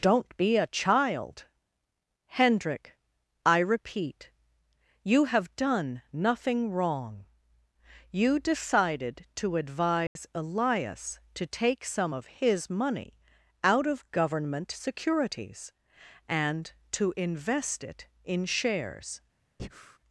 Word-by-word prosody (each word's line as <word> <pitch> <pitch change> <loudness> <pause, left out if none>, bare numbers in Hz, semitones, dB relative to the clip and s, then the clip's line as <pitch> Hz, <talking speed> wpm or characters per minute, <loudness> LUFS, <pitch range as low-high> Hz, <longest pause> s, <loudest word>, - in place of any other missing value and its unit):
Don't 225 +6 +4
be 205 +6 +4
a 210 - +3
child, 260 +8 +2 0.8
Hendrik. 205 - +2 0.5
I 170 0 +8
repeat, 190 - -2 0.7
you 265 +9 +6
have 230 -10 0
done 175 - -1
nothing 235 - +1
wrong. 135 - -2 0.9
You 245 +10 +4
decided 180 - +1
to 195 -5 -2
advise 165 +2 -1
Elias 170 - -2 0.2
to 180 - -4
take 240 - 0
some 180 -8 -1
of 130 -2 -7
his 230 -10 +1
money 245 +10 -3 0.4
out 290 - +5
of 290 -3 -3
Government 155 -1 -1
Securities, 265 - -3 0.6
and 160 0 -1 0.2
to 195 -4 0
invest 185 - -2
it - - -14 0.2
in 180 0 -2
shares. 200 - -2
185 Hz, 100 wpm, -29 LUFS, 160-240 Hz, 0.9 s, I